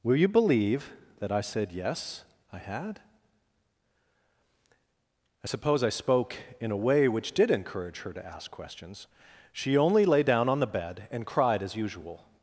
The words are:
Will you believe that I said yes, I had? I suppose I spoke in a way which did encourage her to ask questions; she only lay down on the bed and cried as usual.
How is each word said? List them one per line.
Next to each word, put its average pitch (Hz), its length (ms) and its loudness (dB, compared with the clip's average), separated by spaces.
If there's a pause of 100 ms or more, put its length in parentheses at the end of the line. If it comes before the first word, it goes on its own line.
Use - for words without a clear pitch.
Will 123 120 4
you 165 120 6
believe 143 640 4 (260)
that 98 120 -4
I 104 100 2
said 104 300 -4
yes, 90 520 -6 (280)
I 95 60 -14
had? 139 440 -10 (2500)
I - 40 -10
suppose 139 380 0
I 113 60 2
spoke 127 480 0 (240)
in 110 100 -4
a 104 60 -2
way 131 320 4
which 110 240 -4
did 233 180 4
encourage 92 500 -6
her 92 120 -12
to 90 120 -12
ask 80 240 -14
questions; - 580 -16 (440)
she 135 240 -2
only 190 300 6
lay 151 180 4
down 123 240 4
on 135 140 2
the 127 60 0
bed 92 440 -8
and 117 140 -8
cried 120 360 0
as 95 140 -8
usual. 87 540 -8 (140)